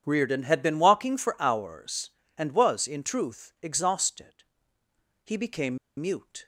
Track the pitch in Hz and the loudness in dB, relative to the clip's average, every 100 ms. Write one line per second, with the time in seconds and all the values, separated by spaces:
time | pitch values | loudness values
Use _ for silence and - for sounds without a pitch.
0 | - 147 127 135 127 156 160 156 175 208 | 0 0 0 -2 0 2 2 6 6 6
1 | 254 262 - - 135 160 92 80 - - | 2 -2 -4 0 2 2 -4 -14 -10 -10
2 | - _ _ - 151 156 240 107 - 147 | -10 _ _ -6 0 4 4 2 -6 -6
3 | 139 254 147 107 - _ 165 139 180 190 | -6 -4 -4 -6 -20 _ -6 0 0 0
4 | - - - _ _ _ _ _ _ _ | -4 -4 -20 _ _ _ _ _ _ _
5 | _ _ - 208 226 165 135 127 _ - | _ _ -8 -6 -6 -4 -4 -4 _ -8
6 | 170 151 _ - | -6 -6 _ -20